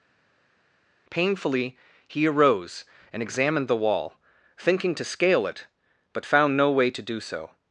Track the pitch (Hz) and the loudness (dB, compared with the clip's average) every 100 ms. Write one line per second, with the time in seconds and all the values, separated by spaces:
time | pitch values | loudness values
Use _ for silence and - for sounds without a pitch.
0 | _ _ _ _ _ _ _ _ _ _ | _ _ _ _ _ _ _ _ _ _
1 | _ 165 185 190 156 131 123 _ _ _ | _ -2 -2 -2 -2 -2 -2 _ _ _
2 | _ 147 156 143 143 104 85 - - - | _ -2 0 4 4 4 -4 -16 -20 -20
3 | - 107 113 127 139 156 127 117 107 95 | -12 -8 -6 0 0 0 0 0 2 0
4 | 76 _ _ _ _ - - 185 185 160 | -4 _ _ _ _ -4 -2 0 -2 -4
5 | - - 175 160 95 - - _ _ _ | -8 0 2 2 0 -8 -20 _ _ _
6 | _ 113 - 147 147 139 143 135 127 127 | _ -10 2 4 4 2 2 4 0 -2
7 | 117 113 - 82 80 _ _ | -10 -10 -8 -12 -12 _ _